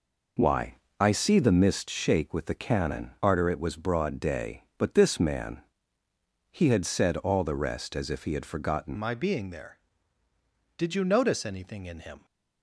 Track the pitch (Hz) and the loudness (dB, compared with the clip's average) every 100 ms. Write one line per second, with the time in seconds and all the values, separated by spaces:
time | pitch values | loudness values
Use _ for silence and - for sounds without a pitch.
0 | _ _ _ - 76 65 57 - _ _ | _ _ _ 2 2 2 -4 -14 _ _
1 | 104 104 - 208 117 90 98 - - - | 2 2 4 6 6 6 6 2 -8 -6
2 | - 92 76 82 - - - 110 80 58 | 0 0 0 -6 -6 -8 -2 0 0 -4
3 | 60 - 101 90 87 85 82 80 92 85 | -10 -2 2 2 0 -2 -4 -4 -2 0
4 | 76 65 80 65 57 55 _ _ 107 - | -2 -4 -4 -4 -6 -12 _ _ 0 4
5 | 196 - 78 67 57 64 _ _ _ _ | 4 4 -2 -2 -8 -12 _ _ _ _
6 | _ _ _ _ _ - 151 110 87 - | _ _ _ _ _ 0 2 2 0 0
7 | 95 80 98 98 80 69 69 60 - 71 | 0 2 0 0 0 -2 -2 -4 -8 -8
8 | 69 71 - 71 - 78 76 76 - 82 | -6 -6 -4 -6 -6 -8 -4 -4 -4 -6
9 | 110 117 180 160 98 82 - - _ _ | -6 -4 -4 -4 -6 -12 -16 -20 _ _
10 | _ _ _ _ _ _ _ - 170 196 | _ _ _ _ _ _ _ -6 -4 0
11 | 185 214 240 143 110 95 92 104 90 82 | 2 4 4 0 -4 -8 -10 -12 -10 -12
12 | 80 71 _ _ _ _ | -14 -16 _ _ _ _